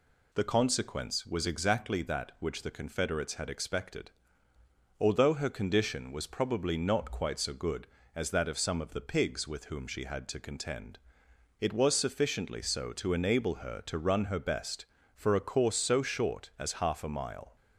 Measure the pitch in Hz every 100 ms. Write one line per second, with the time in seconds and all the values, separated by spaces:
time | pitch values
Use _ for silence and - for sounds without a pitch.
0 | _ _ _ - 101 113 127 - - -
1 | 62 - - 87 90 76 95 110 - 98
2 | 80 73 - - 82 - 80 - 71 -
3 | 92 80 71 - 71 69 - 92 - -
4 | - _ _ _ _ _ - _ _ _
5 | 107 104 139 151 139 - 92 104 107 69
6 | 64 71 - - 131 117 87 82 87 107
7 | - - 80 69 - 67 85 65 - -
8 | - 82 80 90 85 76 - 87 76 73
9 | - 160 95 62 - 76 - 73 65 -
10 | 65 67 64 71 - 71 - 62 52 -
11 | - _ _ - _ _ 107 107 139 -
12 | 135 - 143 - - 58 - - 62 -
13 | 95 87 90 123 110 71 65 53 - 82
14 | 85 101 101 92 80 71 - - - _
15 | _ - 107 101 - 131 117 - - 123
16 | 135 - 104 50 - - 67 - 82 76
17 | 78 73 62 50 - _ _